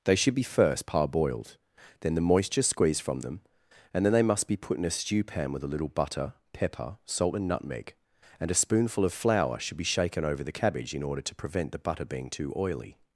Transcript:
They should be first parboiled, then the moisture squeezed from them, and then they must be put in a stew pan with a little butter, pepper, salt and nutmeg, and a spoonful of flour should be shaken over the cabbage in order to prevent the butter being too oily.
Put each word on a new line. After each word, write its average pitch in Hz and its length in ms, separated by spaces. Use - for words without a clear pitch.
They 95 100
should 127 180
be 127 100
first 80 440
parboiled, 71 680
then 80 160
the 82 60
moisture 92 420
squeezed - 400
from 65 160
them, 64 220
and 92 100
then 104 100
they 117 100
must 107 240
be 104 100
put - 220
in 87 60
a 85 40
stew 104 340
pan 71 280
with 69 120
a 71 40
little 76 220
butter, 71 440
pepper, 76 520
salt 87 300
and 98 120
nutmeg, 69 460
and 82 100
a 87 60
spoonful 110 500
of 90 80
flour 90 460
should - 180
be 87 60
shaken 87 420
over 71 180
the 73 80
cabbage 69 440
in 71 80
order 69 180
to - 140
prevent 78 360
the 73 80
butter 78 260
being 65 260
too 71 240
oily. 87 420